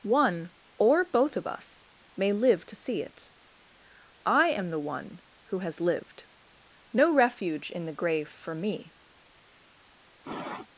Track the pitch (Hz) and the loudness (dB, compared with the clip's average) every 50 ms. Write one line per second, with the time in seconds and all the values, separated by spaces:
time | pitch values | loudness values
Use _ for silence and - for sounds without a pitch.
0 | - 196 233 294 285 208 175 170 165 180 - - _ - - - 208 226 294 339 | 0 2 4 4 4 2 0 -2 -6 -10 -14 -20 _ -20 0 4 6 6 6 6
1 | 370 - - 240 269 294 - - - - - - - - - - - - - - | 4 2 2 2 2 2 0 -4 -4 -4 -8 -8 -8 -6 -6 -6 -8 -10 -20 -20
2 | - - - - 196 202 202 208 240 262 202 - - - - - - - 233 160 | -20 -14 -4 0 0 0 2 4 4 4 4 4 0 -10 -10 -8 -4 -4 -4 -4
3 | 127 - - - - - - - - - - - - - - - - - - - | -4 -6 -10 -14 -14 -14 -18 -20 -20 -20 -20 -20 -20 -20 -20 -20 -20 -20 -20 -20
4 | - - - - - 165 226 277 330 - - - 185 175 165 156 147 151 139 135 | -20 -20 -20 -4 -2 2 4 4 2 2 0 -2 -4 -2 -4 -4 -4 -4 -6 -8
5 | - - - 175 - - _ - - - 202 180 190 170 156 - 170 175 156 - | -8 -12 -16 -20 -20 -20 _ -20 -10 -6 -6 -4 -4 -6 -4 0 0 0 0 0
6 | - - - - - - - - - - - - - - - - - - - 214 | -4 -10 -20 -20 -20 -20 -20 -20 -20 -20 -20 -20 -20 -20 -20 -20 -16 -2 2 4
7 | 294 339 311 277 240 247 - - 202 170 156 147 - - - 180 170 160 147 - | 4 6 6 4 4 4 2 -4 -4 -4 -4 -4 -8 -8 -8 -6 -8 -8 -6 -2
8 | 156 170 160 156 151 - - - - 170 160 160 180 214 180 - - - - - | -2 0 0 -2 -4 -6 -14 -14 -10 -8 -6 -4 -4 -4 -4 -4 -8 -16 -20 -20
9 | - - - - - - - - - - - - - - - - - - - - | -20 -20 -20 -20 -20 -20 -20 -20 -20 -20 -20 -20 -20 -20 -20 -20 -20 -20 -20 -20
10 | - - - - - - - - - - - - - - _ | -20 -20 -20 -18 -14 -12 -10 -10 -10 -10 -10 -12 -14 -16 _